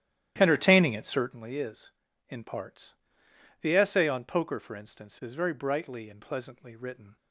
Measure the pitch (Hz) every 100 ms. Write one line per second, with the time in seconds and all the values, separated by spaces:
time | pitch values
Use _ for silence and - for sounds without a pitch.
0 | _ _ _ - 185 151 - 190 165 107
1 | - 139 120 120 113 139 123 107 - _
2 | _ _ _ 120 110 117 95 - - _
3 | _ _ _ _ _ _ 160 180 202 196
4 | 156 127 123 175 160 120 - 104 107 -
5 | 104 - 117 139 180 135 139 147 170 120
6 | 107 104 - 135 131 120 127 113 127 127
7 | 101 104 _